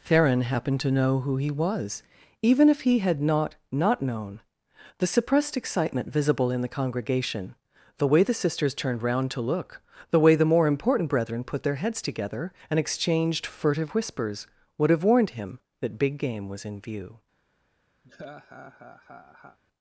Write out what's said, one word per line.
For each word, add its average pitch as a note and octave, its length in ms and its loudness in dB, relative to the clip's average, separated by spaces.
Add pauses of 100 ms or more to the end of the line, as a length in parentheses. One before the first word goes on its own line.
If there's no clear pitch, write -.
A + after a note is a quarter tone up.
Theron D3 380 4
happened C3 400 -2
to C#3 100 0
know C3+ 280 2
who C3 180 -2
he C#3+ 140 -2
was; D3+ 520 -4 (380)
even B3+ 280 6
if D4 120 2
he B3 180 2
had F3+ 220 0
not D3+ 340 0 (160)
not E3+ 300 0
known, A2 400 -6 (560)
the F3+ 100 0
suppressed C#4+ 480 0
excitement D#3 560 -4
visible C#3 380 0
in B2 120 -2
the B2 60 -4
congregation, B2 880 -4 (420)
the C#3+ 100 0
way D3+ 160 4
the A#3 100 0
sisters D#3 400 -2
turned A#2+ 300 -4
round B2+ 280 -2
to B2+ 100 -6
look, C3+ 400 -6 (280)
the E3 100 4
way D#3+ 160 8
the D#3 100 2
more D#3+ 220 4
important D#3 420 0
brethren A#2 340 -2
put C3+ 180 -6
their C#3+ 140 -2
heads G3+ 260 -6
together A#2 500 -6 (180)
and D#3 100 2
exchanged E3 680 -2
furtive D3+ 480 -2
whispers A2 540 -6 (300)
would D3+ 120 2
have E3 140 4
warned A3+ 280 4
him G#2 280 -10 (220)
that A2 180 -6
big C#3+ 180 0
game A2 320 -6
was G2 160 -12
in G#2 160 -10
view. A2 400 -12 (2500)